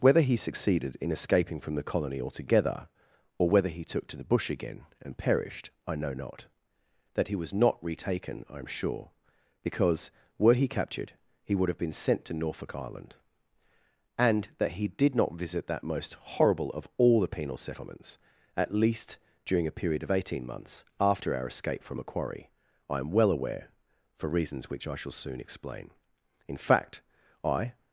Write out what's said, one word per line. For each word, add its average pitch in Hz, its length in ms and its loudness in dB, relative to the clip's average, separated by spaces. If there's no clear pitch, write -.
Whether 139 200 8
he 131 140 4
succeeded 78 640 0
in 82 120 -2
escaping 82 480 2
from 76 160 -6
the 73 80 -4
colony 69 360 -2
altogether, 65 680 0
or 87 100 4
whether 92 220 6
he 82 140 -8
took - 240 -4
to - 100 -12
the 65 60 -10
bush - 260 2
again 57 380 -8
and - 160 -10
perished, - 540 -2
I 82 100 -4
know 73 200 -4
not: - 320 -10
that 90 140 0
he 101 80 -4
was 85 180 -4
not 110 300 4
retaken 82 680 -4
I - 80 -12
am 65 80 -10
sure, 58 460 -4
because, 87 480 2
were 113 160 8
he 127 120 2
captured, - 460 -4
he 104 100 0
would 92 160 2
have 85 80 -2
been 80 160 -2
sent - 320 0
to - 80 -6
Norfolk 80 400 -4
Island; 57 400 -10
and 110 300 4
that 85 140 0
he 98 160 -4
did 131 260 2
not 92 260 2
visit 85 280 -4
that 80 160 -4
most 76 320 -4
horrible 82 560 2
of - 260 -8
all 120 240 6
the 90 140 -2
penal 69 220 -4
settlements, - 600 -10
at 90 160 0
least 110 460 0
during 85 220 2
a 76 120 -6
period 78 220 -2
of 71 80 -8
eighteen 87 380 -2
months 52 360 -10
after 101 360 2
our 64 100 -4
escape - 380 -4
from - 160 -8
Macquarie, - 540 -8
I 69 100 -2
am 71 120 -4
well 104 220 4
aware, 60 380 -4
for 80 140 -6
reasons 76 400 -2
which 69 180 -8
I 73 80 -4
shall 69 240 -8
soon 64 220 -8
explain. 52 500 -10
"In 69 100 -6
fact, - 440 2
I 80 300 0